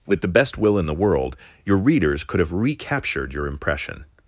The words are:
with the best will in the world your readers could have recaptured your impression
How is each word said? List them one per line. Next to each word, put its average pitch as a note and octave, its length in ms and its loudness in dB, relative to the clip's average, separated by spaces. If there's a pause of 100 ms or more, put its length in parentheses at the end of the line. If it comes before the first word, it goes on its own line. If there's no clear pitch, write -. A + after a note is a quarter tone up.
with G2 160 2
the - 60 -2
best A#2 300 2
will G#2+ 200 4
in E2+ 100 0
the D2+ 60 -2
world D2+ 420 0 (300)
your G2 120 4
readers F#2+ 460 2
could - 160 -2
have E2 140 0
recaptured A2 800 -4
your D2 140 -4
impression C#2+ 580 -6 (220)